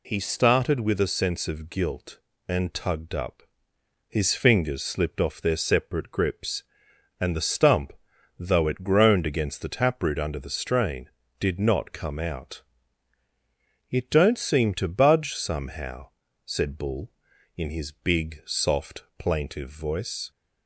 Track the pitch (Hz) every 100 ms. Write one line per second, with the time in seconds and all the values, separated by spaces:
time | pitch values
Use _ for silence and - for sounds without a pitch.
0 | - 104 - - 120 127 127 139 107 98
1 | 98 - 95 85 - 78 78 98 85 65
2 | - - _ _ - 90 90 - 95 80
3 | 82 78 62 _ _ _ _ _ _ _
4 | _ 110 95 - 127 107 76 67 - -
5 | 85 - 82 - 82 80 - 87 - 85
6 | - - 82 - - - _ _ _ _
7 | _ _ 90 82 - - 151 98 69 -
8 | _ _ _ - 90 87 78 - 95 98
9 | 110 98 80 76 73 - - - 127 -
10 | 80 73 76 73 69 - - 127 95 65
11 | 65 _ _ _ 98 90 110 90 - -
12 | 80 73 82 67 - - _ _ _ _
13 | _ _ _ _ _ _ _ _ _ 127
14 | - 151 190 240 - 135 113 - 87 98
15 | 143 160 151 - - 78 67 - 67 64
16 | 69 _ _ _ - - 73 71 71 67
17 | 107 _ _ _ _ - 78 80 71 _
18 | 92 85 80 73 - - - 71 - -
19 | _ _ 92 80 71 - 69 76 76 82
20 | 117 - - _ _ _